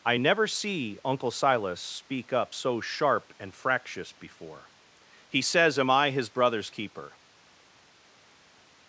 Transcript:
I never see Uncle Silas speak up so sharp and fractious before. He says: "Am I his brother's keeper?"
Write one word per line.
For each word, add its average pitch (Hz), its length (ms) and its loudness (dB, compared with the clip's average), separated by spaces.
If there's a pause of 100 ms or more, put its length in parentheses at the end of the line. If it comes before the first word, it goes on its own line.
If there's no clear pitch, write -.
I 120 140 2
never 190 320 4
see 139 560 -6
Uncle 131 280 -2
Silas 110 500 0
speak - 500 -8
up 120 240 -2
so 123 280 -4
sharp 127 580 0
and 95 140 -12
fractious - 600 -4
before. 80 580 -18 (580)
He 135 120 0
says: 160 380 4
"Am 131 100 2
I 139 220 4
his 131 180 -2
brother's 117 420 0
keeper?" 82 480 -12 (1700)